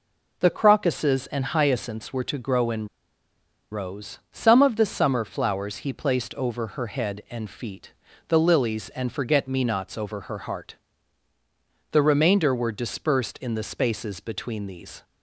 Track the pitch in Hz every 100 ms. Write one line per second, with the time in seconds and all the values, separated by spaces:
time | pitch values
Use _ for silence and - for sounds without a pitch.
0 | _ _ _ _ 180 - 214 208 175 -
1 | 147 135 - 139 131 165 147 123 - 110
2 | - 131 123 139 120 127 120 113 107 _
3 | _ _ _ _ _ _ _ 107 92 101
4 | 101 - _ - 226 247 277 220 214 -
5 | 208 127 110 - 117 98 101 - 143 123
6 | 147 131 - - 123 117 107 - 117 -
7 | 107 101 - 117 107 - 110 95 - _
8 | _ - _ 160 165 160 120 110 - 139
9 | 127 135 123 143 131 131 123 101 98 -
10 | 104 101 - 107 - 95 - - _ _
11 | _ _ _ _ _ _ _ _ _ 156
12 | 143 147 160 196 156 123 117 107 120 -
13 | - 135 120 - 127 110 104 - 127 110
14 | 107 95 - 107 - 110 101 87 - -
15 | _ _